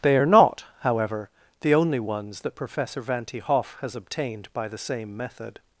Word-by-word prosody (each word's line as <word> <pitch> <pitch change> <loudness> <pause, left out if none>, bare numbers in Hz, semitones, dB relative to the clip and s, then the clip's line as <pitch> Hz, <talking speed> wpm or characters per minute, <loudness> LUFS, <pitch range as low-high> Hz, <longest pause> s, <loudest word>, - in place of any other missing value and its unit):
They 140 -2 +6
are 135 - +5
not, 205 +8 +8 0.2
however, 110 -4 -1 0.3
the 150 -2 +4
only 155 -3 +4
ones 105 -3 -6
that - - -6
Professor - - -5
Van 125 -2 -3
t' 110 - -9
Hoff - - 0
has - - -7
obtained 115 - -7
by 115 -2 -4
the 110 0 -10
same 110 -2 -6
method. 125 +2 -10
115 Hz, 185 wpm, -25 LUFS, 110-140 Hz, 0.3 s, not